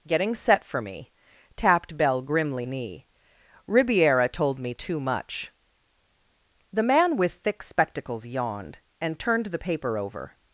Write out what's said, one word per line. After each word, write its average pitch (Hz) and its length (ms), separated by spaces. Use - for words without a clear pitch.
"Getting 170 260
set 220 300
for - 180
me," 95 300
tapped 175 400
Bell 135 280
grimly 143 440
knee. 127 400
"Ribiera 180 600
told 139 300
me 123 160
too 156 280
much." - 520
The 214 100
man 294 360
with 180 160
thick - 280
spectacles 120 640
yawned 117 520
and 160 160
turned 226 280
the 170 200
paper 139 320
over. 101 380